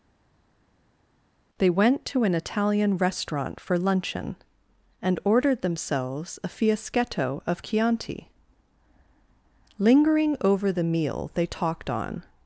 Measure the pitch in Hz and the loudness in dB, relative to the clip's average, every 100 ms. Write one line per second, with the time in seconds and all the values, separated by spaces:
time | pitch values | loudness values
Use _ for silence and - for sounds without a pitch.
0 | _ _ _ _ _ _ _ _ _ _ | _ _ _ _ _ _ _ _ _ _
1 | _ _ _ _ _ _ 185 175 220 269 | _ _ _ _ _ _ 2 4 2 2
2 | - 262 220 170 - - 208 208 208 185 | -2 0 2 0 -2 -2 0 2 2 2
3 | 185 - - 147 131 - - 175 190 185 | 0 -2 -6 -4 -6 -8 -2 0 2 0
4 | - - - - _ _ _ _ _ _ | -2 -8 -8 -10 _ _ _ _ _ _
5 | 185 180 202 226 277 247 185 170 - 139 | -4 0 2 2 2 0 -2 -4 -2 -4
6 | 127 135 175 - 175 - 220 214 - 240 | -2 -8 -10 -10 -10 -2 0 0 -2 -2
7 | 240 - 131 139 - 170 - 214 226 233 | -2 -2 -2 -2 -4 -6 -2 0 2 0
8 | - - - _ _ _ _ _ _ _ | -4 -12 -14 _ _ _ _ _ _ _
9 | _ _ _ _ _ _ _ - 202 269 | _ _ _ _ _ _ _ 0 6 6
10 | 302 311 311 285 196 196 202 180 165 165 | 6 4 2 2 2 2 0 0 0 0
11 | 147 - - - 170 - 170 165 - 113 | 0 -2 -4 -2 -4 -2 -4 -4 -6 -4
12 | - - - _ | -4 -8 -12 _